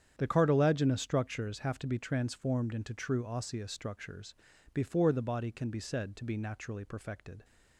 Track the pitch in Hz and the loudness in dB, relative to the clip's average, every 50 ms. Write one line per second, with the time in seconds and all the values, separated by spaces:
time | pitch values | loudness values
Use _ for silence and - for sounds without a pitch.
0 | _ _ _ - 135 123 - 165 165 147 143 139 147 156 160 143 147 135 127 120 | _ _ _ -4 -2 4 6 6 6 8 8 8 8 6 6 6 4 4 4 2
1 | - _ - 135 123 - - - 113 104 104 - - 135 127 - - 131 123 117 | 0 _ 2 2 2 2 -4 -4 -4 -4 -6 -4 -4 -4 -4 -4 -2 -2 -2 -2
2 | - - 143 127 120 117 - _ - 135 127 123 120 113 113 110 107 - 113 - | -2 -2 0 0 0 -2 -4 _ -2 0 0 2 0 0 -2 -4 -6 -6 -8 -8
3 | - - 135 120 120 107 117 123 - - - 113 104 98 - - - 110 104 - | -2 0 0 0 0 -2 -6 -6 -6 -4 -6 -6 -6 -8 -10 -8 -8 -8 -8 -8
4 | - - 92 95 101 - - _ _ _ _ _ _ - _ 143 127 - - 175 | -12 -14 -12 -14 -14 -16 -20 _ _ _ _ _ _ -6 _ -4 -4 0 2 4
5 | 170 160 139 127 117 113 120 117 117 117 - - 123 113 107 110 - - - 123 | 4 4 4 2 -2 -2 -4 -2 -4 -6 -6 -4 -6 -4 -4 -6 -6 -4 -4 -4
6 | 104 101 101 - 127 117 113 107 107 107 107 - - - 110 101 101 _ - 107 | -4 -6 -8 -8 -6 -6 -4 -4 -4 -6 -6 -8 -10 -10 -8 -8 -8 _ -10 -10
7 | - 110 104 - _ - 90 101 - _ _ _ _ _ _ | -8 -10 -12 -10 _ -16 -16 -16 -20 _ _ _ _ _ _